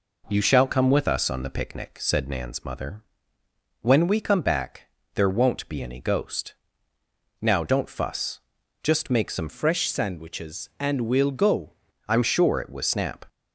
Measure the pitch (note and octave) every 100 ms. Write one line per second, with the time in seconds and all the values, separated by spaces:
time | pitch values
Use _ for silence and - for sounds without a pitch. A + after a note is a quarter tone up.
0 | _ _ - G#2 - C3 C3 C3+ C3 C#3+
1 | - C2 - C2 C2+ - B1 - - -
2 | - D2+ C2+ C2+ B1 - C#2 B1 C#2+ G#2
3 | _ _ _ _ _ _ _ _ A#2 C#3
4 | F3 G#3+ G#3+ G3 B2+ D2 C2 - _ _
5 | _ - G2 G2 C3 G2+ - D2+ A#1+ B1
6 | - F#2 - - - _ _ _ _ _
7 | _ _ _ _ A2 F#2 D#2+ C3+ - -
8 | D2 - - - _ _ _ _ - D#3
9 | - A#2+ G2+ - D#2 - D3+ F3 - -
10 | G#2 F2 D#2+ - D#2+ D#2 - _ C#3+ C#3+
11 | A2+ C3 C#3 C3 G3+ B2 D#2 _ _ _
12 | - A#2 A#2 - E3 C#2 - C2+ - G#2
13 | F2+ - - _ _